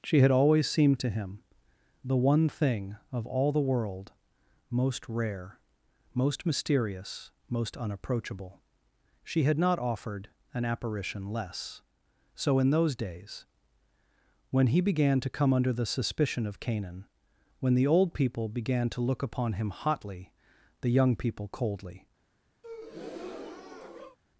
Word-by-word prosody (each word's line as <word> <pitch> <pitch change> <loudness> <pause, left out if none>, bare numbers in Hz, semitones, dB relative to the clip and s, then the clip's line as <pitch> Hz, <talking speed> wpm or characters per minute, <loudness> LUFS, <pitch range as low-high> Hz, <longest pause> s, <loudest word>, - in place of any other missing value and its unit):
She 150 -4 +5
had 135 +1 +8
always 145 +2 +5
seemed 140 -4 +5
to 125 - -1
him 105 -2 -6 0.6
the 130 0 0
one 145 +5 +5
thing 110 -10 -1 0.2
of 120 -3 -4
all 130 +3 +1
the 150 - +1
world 115 -9 -2 0.6
most 125 +1 -1
rare, 105 -4 -5 0.5
most 135 +6 0
mysterious, 120 - -1 0.2
most 115 -2 -3
unapproachable. 100 -3 -6 0.6
She 160 -4 0
had 155 +1 +3
not 180 0 +3
offered 110 -4 -5 0.2
an 120 -1 -3
apparition 105 -4 -4
less 105 -4 -7 0.5
so 135 -2 +2
in 130 +1 +4
those 160 -2 +3
days 95 -8 -9 1.0
when 130 -1 +4
he 170 +10 +4
began 150 -8 +3
to 135 - -4
come 140 -2 +3
under 130 0 +2
the 120 -1 -2
suspicion 130 -2 0
of 100 - -9
Canaan, 100 -5 -5 0.5
when 130 -1 +3
the 130 +2 +4
old 175 +3 +5
people 120 -5 -1
began 120 +2 -1
to 120 - -6
look 125 +2 -1
upon 120 -5 -2
him 105 +1 -3
hotly, 100 - -4 0.5
the 120 - +1
young 130 -2 +5
people 105 -4 -5
coldly. 100 -5 -6
125 Hz, 135 wpm, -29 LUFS, 105-135 Hz, 1.0 s, had